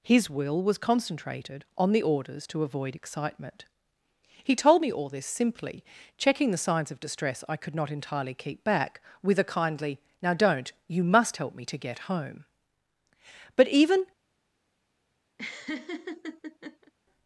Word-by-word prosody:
His 230 -4 +6
will 145 +4 -2
was 205 0 +2
concentrated 170 - -3
on 185 +1 +3
the 225 +1 +5
orders 145 -2 -2
to 155 -2 -3
avoid 135 -3 -5
excitement. 150 -1 -9 0.8
He 265 - +3
told 305 +8 +8
me 300 -9 -1
all 145 -1 -5
this 135 0 -9
simply, 235 -1 -3 0.3
checking 275 -2 +3
the 180 - 0
signs 165 -3 0
of - - -12
distress 145 -5 -4
I 155 - -3
could 160 +1 -11
not 150 -2 -2
entirely 140 -3 -5
keep 140 +2 -10
back 210 -5 0 0.2
with 200 0 +2
a 195 - +5
kindly 155 -5 -2 0.2
"Now 175 0 +3
don't 165 -9 +3 0.2
you 180 +1 -1
must 225 +6 +5
help 140 -5 -7
me 120 - -13
to 150 - -6
get 125 0 -9
home." 180 -7 -6 1.1
But 255 0 +9
even 370 +7 +6
165 Hz, 145 wpm, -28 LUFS, 145-215 Hz, 1.1 s, But